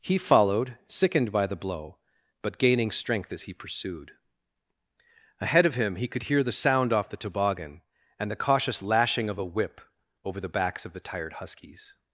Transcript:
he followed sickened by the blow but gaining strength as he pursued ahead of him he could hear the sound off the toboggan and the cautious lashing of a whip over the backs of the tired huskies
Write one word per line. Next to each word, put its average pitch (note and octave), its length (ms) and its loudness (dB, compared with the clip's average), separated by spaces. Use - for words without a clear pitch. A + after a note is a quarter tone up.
he F#3 160 2
followed A#2 600 4
sickened C#3+ 440 0
by G2+ 140 2
the G2 100 -4
blow E2 440 -8
but G#2 160 -4
gaining B2 320 4
strength G#2 420 -4
as F2 120 -8
he F#2 100 -12
pursued E2 600 -10
ahead E3 260 4
of C#3 100 2
him G#2+ 200 0
he A2+ 120 -4
could - 160 -6
hear C#3+ 200 2
the B2 80 0
sound C3 400 2
off G#2+ 180 0
the - 80 -10
toboggan F2+ 640 -4
and G#2 100 -4
the G#2 60 -4
cautious - 460 0
lashing A2 480 2
of G2 80 -6
a F#2+ 80 -4
whip F#2 340 -4
over G2 140 -6
the F2+ 100 -6
backs F#2 380 -4
of F2 80 -12
the F#2 60 -10
tired E2 340 -8
huskies - 600 -16